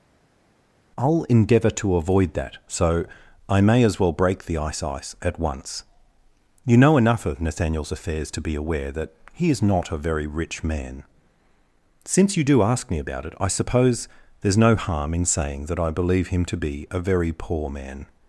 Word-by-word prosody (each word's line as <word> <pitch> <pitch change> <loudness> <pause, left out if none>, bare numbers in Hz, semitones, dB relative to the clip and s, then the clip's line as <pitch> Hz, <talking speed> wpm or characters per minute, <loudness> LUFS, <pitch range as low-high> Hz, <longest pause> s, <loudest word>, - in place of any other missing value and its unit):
"I'll 155 +6 +1
endeavour 115 -1 +5
to 95 -4 0
avoid 95 +1 +1
that, - - -7
so 85 0 0 0.4
I 100 0 +3
may 115 +5 +6
as 110 -5 +3
well 90 -4 +2
break 95 +3 0
the 85 - -4
ice 75 -1 -4
ice 70 -4 -8
at - - -4
once. - - -5 0.8
You 120 -1 +5
know 145 +5 +8
enough 115 -2 +3
of - - -5
Nathaniel's 80 -1 -3
affairs 75 -2 -6
to - - -7
be 80 - -5
aware 75 -2 -5
that 80 +1 -7 0.2
he 170 -1 0
is 130 - 0
not 95 -5 +1
a 80 - -5
very 75 -1 -3
rich 80 +2 -6
man." 70 -5 -6 1.0
"Since 195 +1 +3
you 160 - +2
do 135 -3 +5
ask 125 -1 0
me 85 - -2
about 70 - -8
it, - - -11
I 100 - 0
suppose 125 +4 +2 0.3
there's 100 0 +1
no 115 0 +7
harm 80 -5 -4
in 90 +1 -1
saying 70 -5 -1
that 85 +2 -4
I 80 -1 -1
believe 90 +1 0
him 90 -2 -1
to 85 - -5
be 75 -3 -6
a 90 - -3
very 85 -3 0
poor 75 -4 -6
man." 70 -1 -12
90 Hz, 185 wpm, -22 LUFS, 80-110 Hz, 1.0 s, know